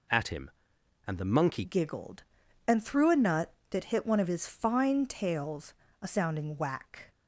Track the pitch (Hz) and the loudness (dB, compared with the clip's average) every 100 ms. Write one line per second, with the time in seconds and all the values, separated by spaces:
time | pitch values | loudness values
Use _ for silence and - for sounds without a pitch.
0 | _ 117 - 76 67 _ _ _ _ _ | _ 0 0 -8 -10 _ _ _ _ _
1 | - 92 95 123 170 - 95 190 156 117 | -8 -4 2 4 4 0 -2 -2 -2 -6
2 | - - _ _ _ _ - 226 220 285 | -12 -18 _ _ _ _ 0 0 2 2
3 | 311 330 208 160 170 _ _ 190 - 226 | 4 6 4 2 -2 _ _ -6 0 -2
4 | 220 214 175 175 - - 226 240 269 277 | 2 2 2 -2 -6 -2 0 2 2 2
5 | 262 - 185 160 143 151 - _ _ _ | -2 -2 -2 -2 -4 -8 -12 _ _ _
6 | 196 208 165 156 151 147 147 131 - - | -4 -2 0 -2 -4 -4 -4 -4 -12 -20
7 | - _ | -20 _